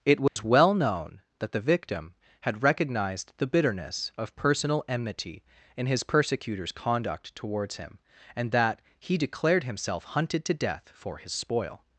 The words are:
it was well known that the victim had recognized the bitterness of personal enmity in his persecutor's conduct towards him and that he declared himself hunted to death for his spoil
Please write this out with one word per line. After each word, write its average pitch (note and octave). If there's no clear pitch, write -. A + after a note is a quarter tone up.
it C#3+
was C3+
well C#3
known G2
that A2
the A2
victim G#2
had A2
recognized B2
the C#3
bitterness C3
of A2+
personal D3
enmity A#2
in B2
his C3
persecutor's A2+
conduct A#2
towards G#2
him -
and A#2+
that A#2
he F3+
declared D#3
himself G2+
hunted D#3
to F3+
death G#2
for D#2
his -
spoil A2